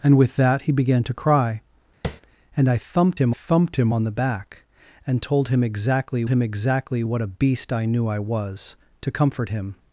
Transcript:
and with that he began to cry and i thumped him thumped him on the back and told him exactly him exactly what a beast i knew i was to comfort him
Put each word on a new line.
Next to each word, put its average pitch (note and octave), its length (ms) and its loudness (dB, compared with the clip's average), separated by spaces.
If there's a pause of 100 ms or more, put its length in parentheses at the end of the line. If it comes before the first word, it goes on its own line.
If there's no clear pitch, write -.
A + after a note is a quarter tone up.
and C#3+ 140 6
with C3+ 180 4
that C3 280 2
he - 80 -2
began C3 320 2
to A#2+ 100 -4
cry B2 480 0 (960)
and C3+ 140 4
i A#2+ 80 2
thumped F3 420 0
him A#2+ 160 2
thumped E3 440 0
him A#2 160 2
on A2+ 120 0
the A2 80 -2
back A#2 460 -6 (500)
and B2+ 140 0
told C#3 260 0
him B2+ 160 2
exactly A#2+ 640 -2
him B2 160 2
exactly A#2 600 -2
what A2+ 180 -2
a G#2+ 60 -4
beast C3 440 -2
i A2+ 140 -2
knew A#2 220 0
i G#2+ 120 -4
was G#2 560 -6 (260)
to C3 100 -4
comfort C3 380 -2
him G2 260 -6 (160)